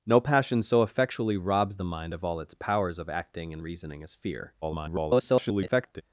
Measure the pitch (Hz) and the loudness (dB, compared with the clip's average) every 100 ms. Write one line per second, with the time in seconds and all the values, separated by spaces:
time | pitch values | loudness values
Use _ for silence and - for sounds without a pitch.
0 | - 120 131 143 131 120 107 120 113 - | 6 6 6 2 4 0 4 4 4 2
1 | 127 - 110 101 90 98 104 95 90 82 | 0 0 -2 0 2 2 2 -2 -6 -4
2 | 82 87 90 82 76 - - 104 92 85 | -6 -4 -4 -4 -8 -8 -2 0 0 -4
3 | 80 82 - 85 82 78 80 85 78 73 | -6 -6 -6 -10 -10 -10 -10 -10 -10 -12
4 | 78 - 101 62 - _ 78 78 78 82 | -14 -10 -8 -8 -12 _ -6 -4 -4 -4
5 | 78 82 - 127 - 101 92 107 - - | 2 0 2 0 2 -2 0 -2 -2 -18
6 | _ | _